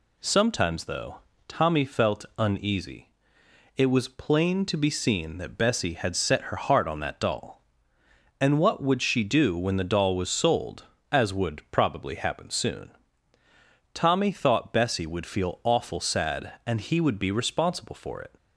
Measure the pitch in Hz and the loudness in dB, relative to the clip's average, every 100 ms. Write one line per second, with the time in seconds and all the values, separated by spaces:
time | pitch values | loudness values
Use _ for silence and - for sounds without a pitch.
0 | _ _ - 190 226 - 87 82 - 69 | _ _ 0 2 2 2 0 0 -6 -8
1 | 60 - _ _ - - 165 160 135 - | -8 -14 _ _ -18 0 2 2 0 2
2 | 110 104 - - 107 98 101 98 80 62 | 2 0 -8 -2 0 0 0 -2 -4 -14
3 | _ _ _ _ _ _ _ - 135 131 | _ _ _ _ _ _ _ 0 4 4
4 | 120 - - 151 170 190 190 160 147 - | 0 -12 0 2 4 0 -2 0 0 0
5 | - 98 80 80 - - 113 120 87 82 | 0 0 -2 -8 -10 0 0 2 -4 -4
6 | 92 87 - 131 - 92 - 135 80 78 | -4 -2 0 0 -2 -8 2 2 2 -4
7 | 73 - 98 67 - - _ _ _ _ | -6 -2 -4 -4 -10 -20 _ _ _ _
8 | _ _ _ _ 139 147 190 233 135 131 | _ _ _ _ 2 4 2 2 0 0
9 | - 123 101 139 131 85 92 95 92 107 | 2 0 2 2 2 2 0 0 2 2
10 | 95 92 90 - 170 139 - - - _ | 2 0 -2 0 2 2 -2 -12 -20 _
11 | _ 143 107 95 87 73 _ - 98 73 | _ 2 2 0 -2 -4 _ 0 0 -2
12 | 69 - 90 - - - 113 60 - _ | -10 -4 -4 -6 -8 -4 -4 -4 -14 _
13 | _ _ _ _ _ _ _ _ _ - | _ _ _ _ _ _ _ _ _ 0
14 | 165 185 202 - 139 113 - 113 117 - | 2 2 0 0 2 2 2 2 2 0
15 | 80 85 82 - 90 - 117 120 - 85 | -4 -6 -4 -2 -2 -2 0 0 0 -6
16 | - 101 78 69 - - - 113 - 165 | -2 -2 -2 -4 -8 -10 -4 -4 0 0
17 | 156 98 95 104 - - 170 - - - | 2 0 0 0 -2 0 -2 -2 -14 -12
18 | - 50 50 _ _ | -10 -10 -14 _ _